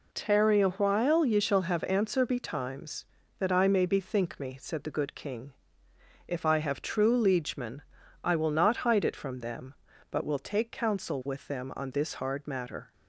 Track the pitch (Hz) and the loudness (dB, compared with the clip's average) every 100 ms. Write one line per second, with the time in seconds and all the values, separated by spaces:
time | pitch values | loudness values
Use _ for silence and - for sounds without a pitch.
0 | _ - - 208 214 208 196 180 202 202 | _ -10 2 4 6 4 2 2 2 2
1 | 254 330 277 208 - 196 175 170 - 190 | 4 4 4 2 2 0 2 -2 0 0
2 | 220 262 254 247 - 151 127 135 151 - | 0 0 0 -2 -2 -4 -4 -6 -10 -14
3 | - _ _ _ 190 185 196 190 180 196 | -14 _ _ _ 0 2 4 4 2 0
4 | - 208 175 - 131 135 - 151 151 151 | 0 0 0 -4 -10 -10 -8 -6 -4 -4
5 | 143 - 147 120 139 _ _ _ _ _ | -4 -6 -8 -8 -10 _ _ _ _ _
6 | - - - 175 156 156 147 139 - - | -20 -20 -6 -2 2 2 2 -4 -2 2
7 | 214 247 208 180 147 - 117 135 - - | 4 6 4 4 0 -6 -8 -8 -16 -20
8 | - - 175 170 156 151 185 233 240 220 | -20 -8 -2 2 2 4 2 2 2 2
9 | 165 - 139 127 117 120 131 - _ - | 2 -2 -8 -6 -6 -6 -10 -18 _ -20
10 | _ 151 143 143 - 208 226 - 226 202 | _ -4 -2 -4 -2 -2 -2 -2 -2 -2
11 | - 139 135 135 - 135 131 - 135 143 | -4 -4 -4 -8 -6 -6 -4 -6 -4 -2
12 | 156 - 135 139 - 131 123 98 123 _ | -2 -4 -4 -4 -6 -6 -6 -10 -12 _